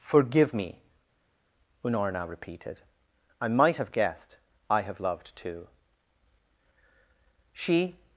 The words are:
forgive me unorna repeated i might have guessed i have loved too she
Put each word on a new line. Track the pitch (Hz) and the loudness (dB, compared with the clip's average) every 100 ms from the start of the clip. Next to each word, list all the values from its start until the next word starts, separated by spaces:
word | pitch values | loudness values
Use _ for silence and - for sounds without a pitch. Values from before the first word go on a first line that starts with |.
forgive | - 147 127 151 147 | 6 4 6 4 4
me | 113 90 - _ _ _ _ _ _ _ _ _ _ | 2 -6 -10 _ _ _ _ _ _ _ _ _ _
unorna | 120 113 101 92 85 | -4 0 0 -2 -6
repeated | 85 - 85 - - _ _ _ _ _ _ | -10 -12 -12 -12 -14 _ _ _ _ _ _
i | 117 | 0
might | 120 156 | 4 4
have | 160 113 | 2 -4
guessed | 117 101 82 - - _ _ _ | 0 0 -2 -18 -20 _ _ _
i | 107 | 0
have | 98 98 | 0 -4
loved | 95 85 - | -4 -4 -10
too | - 90 85 87 _ _ _ _ _ _ _ _ _ _ _ _ _ _ _ _ _ _ | -10 -10 -10 -14 _ _ _ _ _ _ _ _ _ _ _ _ _ _ _ _ _ _
she | - - 170 180 - _ | -8 0 2 2 -6 _